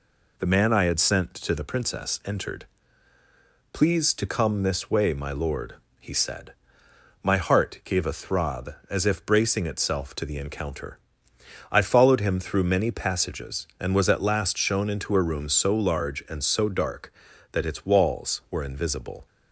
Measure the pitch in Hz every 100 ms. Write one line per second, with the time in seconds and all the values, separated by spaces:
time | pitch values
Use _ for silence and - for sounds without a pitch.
0 | _ _ _ _ 90 95 110 110 90 82
1 | - 98 85 - - 78 73 127 120 113
2 | - - - 101 - 95 - _ _ _
3 | _ _ _ _ _ _ _ - 160 170
4 | 147 - - - 107 104 95 92 - 107
5 | 101 69 69 69 80 69 57 - _ _
6 | - 71 - - - - _ _ _ _
7 | _ _ 95 95 - 127 76 - - 92
8 | 71 69 - 95 80 64 64 71 _ 98
9 | 101 95 - 107 113 110 82 - - 71
10 | 67 - 73 71 71 - 73 67 - -
11 | _ _ _ _ - - - 104 98 123
12 | 131 127 104 92 - 98 90 92 90 90
13 | 98 90 - - 57 - - _ 95 95
14 | 92 92 101 107 98 - - 98 104 101
15 | - 101 85 78 73 - 98 110 95 80
16 | 71 71 - 76 - - 107 90 73 -
17 | - _ - - _ 82 78 73 95 101
18 | 80 64 - - _ 82 69 67 82 67
19 | 50 50 - _ _